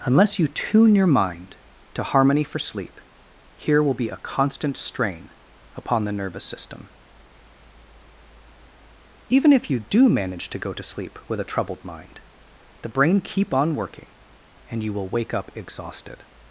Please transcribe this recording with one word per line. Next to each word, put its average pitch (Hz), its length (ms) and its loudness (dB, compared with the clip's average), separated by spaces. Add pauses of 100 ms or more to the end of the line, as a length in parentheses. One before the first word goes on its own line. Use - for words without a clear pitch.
Unless 156 360 2
you 160 80 4
tune 220 480 4
your 196 100 4
mind 95 520 0 (360)
to - 80 -4
harmony 139 420 2
for - 140 -8
sleep, - 420 -8 (560)
here 151 280 2
will 143 100 2
be 113 160 -2
a 95 80 -8
constant - 580 -2
strain 92 540 -6 (460)
upon 113 300 -2
the 104 60 -4
nervous 98 320 -6
system. - 460 -10 (2500)
Even 269 240 6
if - 160 2
you 127 100 0
do 226 300 4
manage 92 400 -2
to - 80 -8
go 95 160 -6
to - 80 -8
sleep - 460 -8
with 107 120 -4
a 101 40 -4
troubled 95 400 -4
mind, 80 360 -14 (640)
the 120 80 -10
brain 151 320 4
keep - 320 -2
on 147 220 2
working - 320 -8 (640)
and 113 100 -4
you 107 100 -4
will 101 160 -4
wake 117 280 -4
up 98 180 -6
exhausted. - 720 -14 (260)